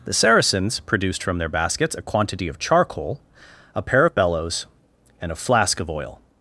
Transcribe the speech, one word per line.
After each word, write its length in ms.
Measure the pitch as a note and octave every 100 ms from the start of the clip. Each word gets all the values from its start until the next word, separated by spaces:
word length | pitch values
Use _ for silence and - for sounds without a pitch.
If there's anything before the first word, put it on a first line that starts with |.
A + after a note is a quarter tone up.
The 100 | -
Saracens 640 | G2 A3+ A3+ C3 G2 G2 -
produced 440 | - G#2 F#2+ F2+
from 140 | - F2+
their 120 | D#2+
baskets 460 | D#2+ E2+ - D#3+
a 60 | -
quantity 460 | - G#2+ G#2+ F#2+ F2
of 100 | C#2+
charcoal, 640 | - E3 F3 - D2 B2 _ _ - - _
a 60 | -
pair 240 | - B2+
of 120 | E3
bellows, 520 | - F2+ E2 E2+ - - _ _ _ _ _
and 120 | E2+
a 20 |
flask 460 | D#2+ - A#2+ F#2+ -
of 100 | E2+
oil. 320 | D2+ C2 - _ _